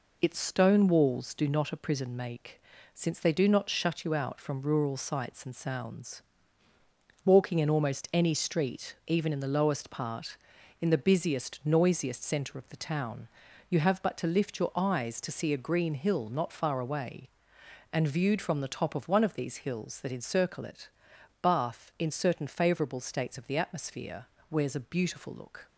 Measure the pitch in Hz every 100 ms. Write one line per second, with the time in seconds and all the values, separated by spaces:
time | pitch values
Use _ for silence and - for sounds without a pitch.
0 | _ _ 170 - - - 185 208 196 170
1 | 139 127 - - 147 147 147 - - 135
2 | 127 123 123 120 - - _ - - -
3 | 165 - 170 156 202 202 - - 175 -
4 | 165 156 127 - - 135 143 151 147 135
5 | - 143 120 - - - 143 131 117 113
6 | 123 - _ _ _ _ _ _ _ _
7 | _ _ - 190 185 165 151 156 143 135
8 | - 170 170 151 - 170 135 - - -
9 | - 165 156 139 135 143 151 143 - -
10 | 117 113 - - _ - - _ 165 156
11 | 190 190 170 131 - - 151 160 180 170
12 | 131 120 - 147 131 135 - - - 151
13 | 120 113 117 - - - _ 170 170 185
14 | 185 - 170 180 202 - 180 - 196 170
15 | 117 - - - 156 143 123 175 170 143
16 | 185 175 107 131 175 - 156 131 123 147
17 | 117 - 127 _ _ - - - _ 165
18 | 156 147 190 214 - 147 135 - 156 143
19 | 139 196 220 - 127 - 143 117 - -
20 | 127 127 - 190 180 - 113 - - _
21 | _ - - _ 180 165 120 - - _
22 | 160 - 185 170 147 - 175 170 147 127
23 | - - 127 - 120 139 180 156 - -
24 | - 87 - _ _ 156 143 135 117 170
25 | 180 - - - - - -